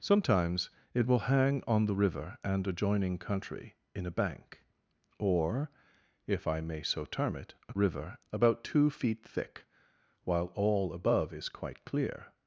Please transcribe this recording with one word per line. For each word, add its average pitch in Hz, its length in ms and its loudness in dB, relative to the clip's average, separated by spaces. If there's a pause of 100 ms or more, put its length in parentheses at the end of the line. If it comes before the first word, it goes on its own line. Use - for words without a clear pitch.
Sometimes, 90 680 2 (240)
it 120 100 4
will 123 260 2
hang 135 360 2
on 110 180 4
the 104 80 0
river 87 480 0
and 98 240 0
adjoining 98 520 0
country - 580 -6 (180)
in 90 120 -6
a 87 60 -4
bank, - 520 -4 (560)
or, 95 500 2 (560)
if 95 220 -2
I 80 140 -2
may 80 220 -6
so - 200 -4
term 117 320 -4
it, - 180 -12 (140)
a - 60 -14
river, 87 460 0 (120)
about 113 320 2
two 147 280 2
feet 110 340 -2
thick, - 400 -8 (580)
while 87 300 -2
all 101 400 0
above 92 400 0
is 78 160 -10
quite - 360 -10
clear. - 420 -4 (180)